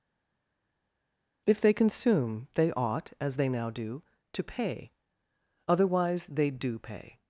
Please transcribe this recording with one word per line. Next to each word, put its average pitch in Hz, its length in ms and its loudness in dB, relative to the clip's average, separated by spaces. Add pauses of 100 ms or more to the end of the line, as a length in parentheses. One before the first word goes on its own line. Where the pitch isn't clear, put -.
(1500)
If 214 140 4
they 214 120 6
consume, 143 800 2
they 165 180 2
ought, 123 480 -2
as 139 160 -4
they 139 120 0
now 117 220 -2
do, 117 320 -8 (300)
to 175 100 -4
pay; - 500 -6 (760)
otherwise 175 600 2
they 143 240 0
do 123 280 -4
pay. - 400 -14 (100)